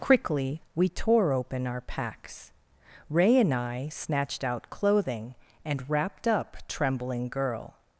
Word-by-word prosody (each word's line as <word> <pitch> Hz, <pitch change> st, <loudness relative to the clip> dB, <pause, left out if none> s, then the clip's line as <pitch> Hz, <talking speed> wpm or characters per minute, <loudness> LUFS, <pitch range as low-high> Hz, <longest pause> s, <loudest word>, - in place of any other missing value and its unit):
Quickly 150 Hz, -, +3 dB
we 180 Hz, +3 st, +3 dB
tore 220 Hz, -2 st, +3 dB
open 130 Hz, -1 st, -2 dB
our 125 Hz, 0 st, -3 dB
packs. -, -, -8 dB, 0.6 s
Ray 180 Hz, -, +6 dB
and 205 Hz, -, +5 dB
I 125 Hz, +3 st, -3 dB
snatched 140 Hz, -3 st, -2 dB
out 125 Hz, -2 st, -3 dB
clothing 130 Hz, -, 0 dB, 0.3 s
and 140 Hz, -3 st, -4 dB
wrapped 155 Hz, +10 st, -1 dB
up 220 Hz, -3 st, 0 dB
trembling 125 Hz, -3 st, -2 dB
girl. 135 Hz, -4 st, -4 dB
140 Hz, 130 wpm, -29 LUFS, 125-175 Hz, 0.6 s, Ray